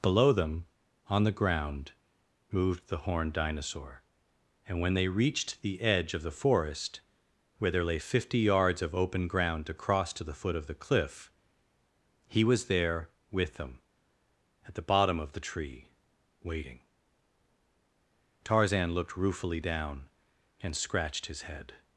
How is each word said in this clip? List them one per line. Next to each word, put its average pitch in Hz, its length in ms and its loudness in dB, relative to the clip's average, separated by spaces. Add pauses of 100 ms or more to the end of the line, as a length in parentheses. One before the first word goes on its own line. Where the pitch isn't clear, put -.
Below 107 300 6
them, 82 340 0 (420)
on 101 180 4
the 107 60 4
ground, 76 600 0 (600)
moved 92 380 0
the 87 100 -4
horned 82 340 -2
dinosaur 76 720 -6 (640)
and 90 120 -2
when 90 140 2
they 92 160 2
reached 113 520 0
the 95 200 -4
edge 95 320 2
of 85 80 -4
the 80 100 -6
forest 82 720 0 (560)
where 95 140 2
there 87 120 2
lay 85 160 0
fifty 123 400 -2
yards 95 440 4
of 82 120 -4
open 92 320 0
ground 85 400 0
to - 80 -8
cross 98 380 0
to - 100 -12
the 78 120 -8
foot 90 200 -4
of 78 120 -4
the 76 80 -10
cliff - 580 -2 (960)
he 110 160 4
was 113 220 4
there 85 440 0 (220)
with 92 220 0
them, 65 260 -12 (880)
at - 100 -18
the - 60 -6
bottom 95 360 2
of 76 140 -6
the - 80 -8
tree, 76 480 -10 (560)
waiting. 76 360 -8 (1600)
Tarzan 98 500 2
looked 87 220 -4
ruefully 90 440 -2
down 76 520 -6 (500)
and 85 160 -6
scratched - 520 -4
his 78 140 -12
head. 71 320 -14 (220)